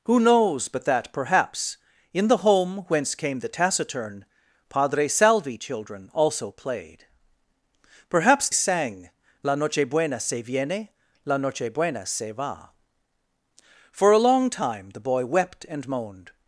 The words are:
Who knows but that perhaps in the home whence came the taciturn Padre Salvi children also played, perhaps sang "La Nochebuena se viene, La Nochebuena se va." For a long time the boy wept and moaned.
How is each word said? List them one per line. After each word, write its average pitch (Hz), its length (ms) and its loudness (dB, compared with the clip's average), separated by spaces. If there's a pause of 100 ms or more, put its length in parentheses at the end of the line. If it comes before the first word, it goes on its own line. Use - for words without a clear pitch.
Who 240 140 4
knows 226 480 4
but - 180 -8
that 127 280 0
perhaps 143 640 -2 (360)
in 196 140 0
the 226 100 4
home 185 500 2
whence 151 280 0
came 139 240 -6
the 113 100 -8
taciturn 123 760 -4 (440)
Padre 143 380 0
Salvi 185 500 2
children 107 560 -12
also 151 360 0
played, 92 560 -10 (1040)
perhaps 220 420 4
sang 120 580 -2 (340)
"La 143 120 0
Nochebuena 147 680 0
se 120 220 -6
viene, 139 460 -4 (360)
La 143 120 0
Nochebuena 131 680 -4
se 110 260 -8
va." 107 380 -10 (1200)
For 202 220 4
a 214 60 6
long 254 320 4
time 107 400 -6
the 107 100 -14
boy 127 240 -2
wept 175 440 -2
and 143 200 -10
moaned. 104 440 -8 (140)